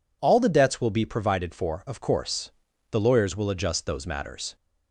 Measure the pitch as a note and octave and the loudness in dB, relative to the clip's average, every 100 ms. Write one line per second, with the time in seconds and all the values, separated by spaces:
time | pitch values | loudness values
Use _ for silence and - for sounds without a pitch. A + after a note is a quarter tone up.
0 | _ _ C#3 A3+ A#3 D3+ C3+ - A#2 G#2 | _ _ 4 4 6 6 4 2 -2 0
1 | A2 A#2+ G#2 F#2+ F2 - F2 D#2+ - A#2 | -2 -2 0 0 -4 -4 -4 -4 -8 -10
2 | - G2 - - - _ _ _ _ A#2 | -2 -2 -2 -8 -10 _ _ _ _ 0
3 | A2 B2+ G2 F#2+ G2+ F#2+ F#2 D#2+ - C#2+ | 4 4 2 -2 -4 -2 -4 -4 -6 -8
4 | F2 D2 B1+ B1 - - _ _ _ | -6 -8 -8 -12 -14 -16 _ _ _